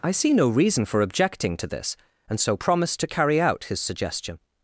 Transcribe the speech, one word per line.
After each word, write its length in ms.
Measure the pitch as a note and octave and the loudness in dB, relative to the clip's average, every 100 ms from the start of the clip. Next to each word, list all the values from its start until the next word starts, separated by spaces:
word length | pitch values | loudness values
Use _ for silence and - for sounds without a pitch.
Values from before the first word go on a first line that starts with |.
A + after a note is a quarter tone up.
I 80 | E3 | -2
see 220 | F#3+ D4+ | 0 2
no 160 | C4+ B2+ | 4 4
reason 360 | A2+ G#3 D#3 | 4 2 2
for 160 | G#2+ G#2+ | 0 0
objecting 560 | G2+ - F#3+ - G2 E2+ | 0 0 -2 0 -4 -4
to 100 | D#2+ | -6
this, 280 | B1 - - _ _ - | -8 -8 -10 _ _ -8
and 120 | A2 | -2
so 180 | - G2+ | 0 0
promised 440 | - F3 E3+ - | 2 2 0 -2
to 60 | D#3+ | -4
carry 320 | - D3 D3+ | 0 2 4
out 260 | E3+ F#2 - | 2 0 -6
his 140 | G2+ | -6
suggestion. 600 | - F2 F#2 - - D#2+ _ _ | -6 -4 -6 -6 -10 -14 _ _